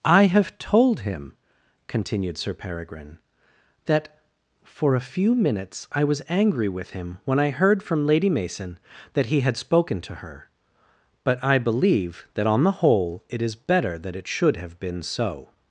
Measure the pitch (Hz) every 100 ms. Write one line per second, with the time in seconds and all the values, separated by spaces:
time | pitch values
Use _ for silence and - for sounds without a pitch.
0 | - 180 196 196 196 _ - 214 254 175
1 | 101 85 69 _ _ _ _ _ - 117
2 | 98 107 92 82 107 90 98 85 82 78
3 | 73 82 _ _ _ _ _ _ - 151
4 | 151 _ _ _ _ _ _ - 147 127
5 | 127 185 202 247 170 101 95 - - 143
6 | 147 143 - 175 214 139 104 92 90 95
7 | 87 90 - 135 147 139 190 202 - 160
8 | 147 156 196 139 90 - 92 87 _ -
9 | - - 113 147 131 123 - 170 165 95
10 | - 87 85 69 - _ _ _ _ _
11 | _ _ 131 127 135 135 117 113 196 131
12 | 87 87 - - 107 110 175 190 156 107
13 | 87 87 _ 117 117 107 - 180 113 82
14 | 92 92 - - 170 117 87 85 92 87
15 | 80 - 110 71 65 _ _